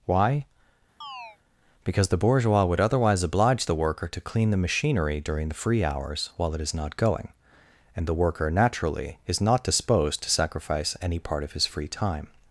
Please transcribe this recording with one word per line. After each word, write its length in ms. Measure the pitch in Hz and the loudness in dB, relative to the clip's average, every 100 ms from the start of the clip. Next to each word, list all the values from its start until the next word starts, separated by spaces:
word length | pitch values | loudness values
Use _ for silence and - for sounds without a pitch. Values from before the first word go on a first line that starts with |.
Why? 400 | - 92 107 147 - _ _ _ _ _ 277 254 226 - _ _ _ _ | 2 2 4 0 -6 _ _ _ _ _ -16 -14 -16 -20 _ _ _ _
Because 260 | - 104 95 | -4 0 2
the 80 | 87 | 2
bourgeois 460 | 104 135 113 104 | 4 4 4 4
would 160 | 90 87 | 4 4
otherwise 440 | - 135 113 95 | 2 4 2 2
oblige 420 | 85 90 113 135 - | 0 2 2 2 0
the 80 | |
worker 340 | 80 80 78 85 | 0 0 -2 -8
to 120 | - | -8
clean 300 | - 113 110 | -4 0 2
the 80 | 98 | 2
machinery 640 | 90 - 151 120 76 76 | 0 0 0 2 0 -2
during 280 | 73 76 78 | -2 -2 -2
the 60 | |
free 300 | 76 113 117 | -4 0 2
hours 460 | 80 69 67 73 - - | 0 -2 -6 -8 -8 -4
while 180 | 85 | -4
it 80 | 80 | -2
is 120 | 76 | -4
not 220 | 82 76 - | -4 -6 0
going, 340 | 113 85 - _ _ - _ _ _ - | 0 0 -6 _ _ -20 _ _ _ -6
and 100 | 80 | -2
the 80 | |
worker 360 | 82 87 - 78 | 2 2 2 0
naturally 680 | 85 117 - 80 73 69 73 - | 4 2 2 -4 -4 -8 -10 -6
is 160 | 95 | 0
not 220 | 104 123 | 2 2
disposed 580 | - - - 110 73 - | 2 -2 2 2 2 -2
to 80 | - | -4
sacrifice 680 | - 80 80 - 76 76 - | 0 0 -4 -4 -4 -4 -4
any 180 | 92 85 | -4 -4
part 240 | - 76 | -2 -4
of 100 | 73 | -4
his 120 | 76 - | -4 -4
free 220 | - 76 | -4 -8
time. 400 | - 101 78 - _ _ | -4 -4 -4 -8 _ _